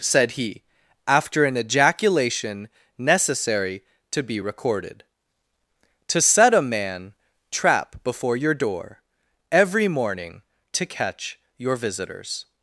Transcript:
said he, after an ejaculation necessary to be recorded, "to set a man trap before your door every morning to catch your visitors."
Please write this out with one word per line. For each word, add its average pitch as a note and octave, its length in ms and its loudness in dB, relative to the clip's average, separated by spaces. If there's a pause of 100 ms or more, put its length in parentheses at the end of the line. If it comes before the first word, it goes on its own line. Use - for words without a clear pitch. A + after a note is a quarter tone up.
said B2 300 4
he, A2+ 320 -8 (440)
after D3 380 4
an C3 120 -2
ejaculation A#2+ 1080 0 (300)
necessary A#2+ 840 -2 (280)
to D3+ 100 -4
be A2+ 180 -8
recorded, G2+ 680 -6 (1040)
"to E3+ 140 0
set A3+ 320 6
a G3+ 80 6
man G2+ 520 -4 (380)
trap - 520 0
before B2 320 -4
your D3+ 180 0
door G#2 480 -6 (500)
every G3 360 4
morning G2 540 -4 (300)
to - 140 -4
catch - 540 -6 (180)
your B2+ 180 -2
visitors." F#2+ 680 -8 (180)